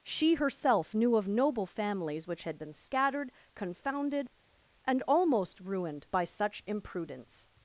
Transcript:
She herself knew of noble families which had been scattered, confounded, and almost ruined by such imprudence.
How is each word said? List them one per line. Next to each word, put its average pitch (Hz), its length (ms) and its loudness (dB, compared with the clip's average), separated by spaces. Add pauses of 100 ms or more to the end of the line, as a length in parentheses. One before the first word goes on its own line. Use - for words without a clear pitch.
She 320 320 4
herself 262 600 2
knew 233 200 4
of 208 120 2
noble 233 400 2
families 175 600 -4
which 170 160 -6
had 160 140 -6
been 151 160 -10
scattered, 269 580 -2 (220)
confounded, 277 760 -4 (560)
and 262 220 2
almost 277 520 4
ruined 180 520 -4
by 180 140 2
such - 420 -2
imprudence. 165 840 -6 (160)